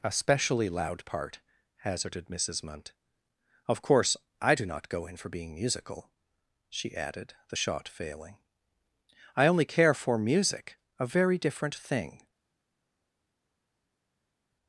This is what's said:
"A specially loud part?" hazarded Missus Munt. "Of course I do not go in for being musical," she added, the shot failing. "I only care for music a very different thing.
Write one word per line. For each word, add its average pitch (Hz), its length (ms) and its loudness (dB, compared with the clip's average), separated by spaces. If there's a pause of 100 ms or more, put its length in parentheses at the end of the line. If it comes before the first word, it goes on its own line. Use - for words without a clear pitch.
"A 107 80 0
specially 127 560 2
loud 85 380 -2
part?" - 360 -6 (420)
hazarded 90 460 -4
Missus 87 320 -4
Munt. 76 320 -12 (720)
"Of 117 160 0
course 123 340 4 (240)
I 139 140 6
do 123 100 -4
not 78 240 -8
go 87 160 -4
in 90 100 -14
for - 140 -12
being 85 240 -8
musical," - 580 -6 (600)
she - 240 -8
added, 82 400 -8 (140)
the - 80 -8
shot - 340 -4
failing. 78 500 -12 (960)
"I 135 120 6
only 170 180 4
care 160 300 6
for 120 220 0
music 131 600 0 (240)
a 127 60 0
very 185 300 2
different 147 380 -2
thing. - 500 -6 (2500)